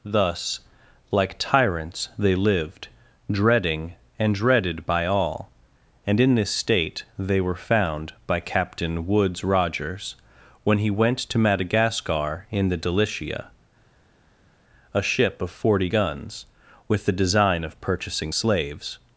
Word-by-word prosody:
Thus 100 -5 0 0.5
like - - +1
tyrants 85 +2 +1
they 100 -2 +3
lived, 90 -4 0 0.4
dreading, 95 -6 +2 0.2
and 110 -1 +2
dreaded 100 -7 +2
by 85 -1 0
all, 95 +1 -1 0.5
and 105 +2 +2
in 130 +1 +6
this 110 -5 +2
state - - 0
they 95 0 +1
were 90 -1 -1
found 85 -7 -1
by - - 0
Captain 85 0 -3
Woods 95 -2 +1
Rogers, 95 +1 -1 0.5
when 105 0 +3
he 105 +1 +1
went 115 +5 +2
to 125 - -3
Madagascar 100 -5 +1
in 100 -4 0
the 90 - -1
Delicia, 100 +6 -2 1.4
a - - +1
ship - - +1
of 90 - -5
forty 95 -2 +1
guns, 90 -8 -2 0.4
with 105 -1 0
the 100 - +2
design 95 -2 +3
of 80 - -11
purchasing 75 0 -3
slaves. 75 -1 -1
95 Hz, 125 wpm, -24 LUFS, 85-105 Hz, 1.4 s, in